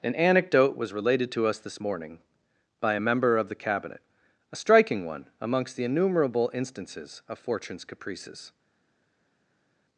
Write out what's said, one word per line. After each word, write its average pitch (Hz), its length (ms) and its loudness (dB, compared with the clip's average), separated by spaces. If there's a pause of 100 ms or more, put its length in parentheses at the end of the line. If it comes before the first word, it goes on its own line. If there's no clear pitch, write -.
An 120 120 -2
anecdote 170 600 4
was 113 180 -6
related 123 380 0
to 113 140 0
us 110 140 0
this - 200 -14
morning, 85 420 -6 (600)
by 107 140 0
a 104 80 0
member 120 360 2
of 107 120 0
the 104 80 -8
cabinet, - 440 -4 (520)
a - 40 -14
striking 214 520 4
one 76 220 -8 (120)
amongst 123 340 -2
the 123 100 -4
innumerable 139 680 0
instances 95 760 -10
of 113 100 -10
fortune's 101 440 -6
caprices. - 680 -12 (1400)